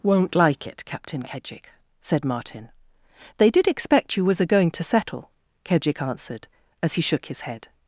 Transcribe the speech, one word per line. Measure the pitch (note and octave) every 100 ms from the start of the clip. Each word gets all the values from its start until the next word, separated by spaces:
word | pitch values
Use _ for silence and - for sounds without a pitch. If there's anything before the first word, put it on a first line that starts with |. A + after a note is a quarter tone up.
'Won't | G3+ G3 F3+
like | F3+ E3 C3+
it, | - -
Captain | - - - C#3+
Kedgick!' | A#2+ C3 - A2 - _ _ _
said | - D3
Martin. | C3+ A#2+ - A2 A2+ _ _ _ _ _ - _
'They | G#3+
did | E4+ F#4
expect | - - C#4 - -
you |
was | F#3 F#3
a | F3
going | G3+ E3+
to | -
settle,' | E3+ A#3 - B2+ - _ _ _
Kedgick | - E3+ D3 C#3
answered, | C3+ A2 - A#2 - _ _ _
as | E3
he | -
shook | - - -
his | -
head. | - A2+ - _